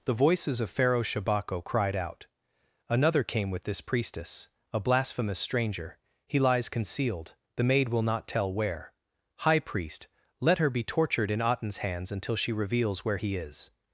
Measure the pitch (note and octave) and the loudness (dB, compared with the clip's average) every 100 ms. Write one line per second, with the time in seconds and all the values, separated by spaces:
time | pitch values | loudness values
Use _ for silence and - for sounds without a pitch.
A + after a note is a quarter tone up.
0 | - A#2 D3 F3+ - A#2+ A2 - B2+ B2 | -2 4 4 4 0 -2 -2 2 2 2
1 | A2+ - G2+ G#2 - F2+ - A#2 G2+ F#2+ | 0 -2 0 0 0 -6 -2 0 2 0
2 | E2+ - - _ _ _ _ _ _ A#2+ | -4 -8 -20 _ _ _ _ _ _ 2
3 | D3+ D#3 A#2 A2+ G2 F#2 - G2 - B2 | 4 2 0 -2 -2 -2 -4 -6 -2 -2
4 | A2+ E2 - - - _ _ A2 G2 B2+ | -2 -6 -6 -6 -10 _ _ -4 2 2
5 | C3 - G#2+ F#2+ - B2 A2+ F#2+ E2 - | 0 -2 -2 -2 -2 0 -2 -4 -10 -14
6 | _ _ _ C#3+ C3 B2+ A#2 A#2+ G#2 - | _ _ _ 2 4 2 0 -2 0 0
7 | C3 F2+ D#2+ _ _ - B2 C#3 B2+ A#2 | -2 -4 -10 _ _ 0 4 4 2 2
8 | A2+ A2 - A#2 G2 F#2+ G#2 D#2+ - _ | 2 0 -2 -2 0 0 -2 -4 -10 _
9 | _ _ _ _ D#3+ D#3+ - G2+ D#2+ - | _ _ _ _ 2 2 0 -4 -4 -8
10 | - _ _ _ C3+ F3+ D3+ A#2+ A2+ - | -10 _ _ _ 0 2 2 0 -2 0
11 | D#3+ - G#2 G#2+ A#2 B2 G#2+ G2 G2 F2 | 0 0 0 2 2 0 -2 -2 -2 -2
12 | F#2 G2 - A2 - G#2+ G2+ A#2+ A2+ F#2+ | -4 -4 -2 -2 -2 -2 0 2 0 0
13 | A2+ G2 G#2 F#2+ D#2 - - _ _ | -2 -2 0 -2 -4 -8 -12 _ _